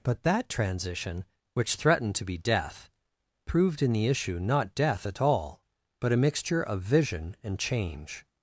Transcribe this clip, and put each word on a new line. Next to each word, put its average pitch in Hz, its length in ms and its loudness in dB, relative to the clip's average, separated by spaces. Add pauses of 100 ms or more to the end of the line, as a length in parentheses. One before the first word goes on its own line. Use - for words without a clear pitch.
But 120 200 -2
that 202 260 2
transition, 90 760 -4 (280)
which - 220 0
threatened 120 400 2
to - 100 -2
be 90 120 -4
death, 87 520 -2 (560)
proved 170 360 2
in 127 120 4
the 107 140 2
issue 98 320 -2
not 110 360 0
death 135 320 0
at 101 160 -6
all, 117 440 0 (340)
but 120 140 2
a 120 40 4
mixture 151 460 2
of 98 180 -2
Vision 98 600 0
and 98 160 -4
Change. 80 680 -4 (180)